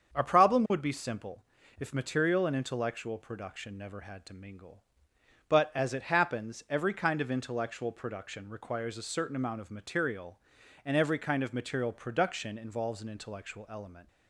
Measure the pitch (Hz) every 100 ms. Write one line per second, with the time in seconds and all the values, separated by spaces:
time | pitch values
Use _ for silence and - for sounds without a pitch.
0 | _ 143 139 180 196 254 220 180 143 135
1 | - 107 101 87 _ _ - - 135 135
2 | 127 151 160 185 180 135 127 123 117 -
3 | 117 110 - 107 95 - 107 98 101 101
4 | 95 98 - 95 98 98 90 - _ _
5 | _ _ _ _ _ 156 151 131 131 131
6 | - 170 175 117 110 110 - 143 185 202
7 | 165 156 131 127 - 120 117 - 120 110
8 | 117 101 - - 98 110 - 117 117 110
9 | - - 160 135 127 113 101 104 - 175
10 | 151 98 87 - _ _ - - 143 147
11 | 151 156 - 139 131 123 - 135 120 104
12 | 127 117 185 - 113 107 110 110 113 107
13 | 110 104 - 101 - 104 107 107 98 87
14 | 87 _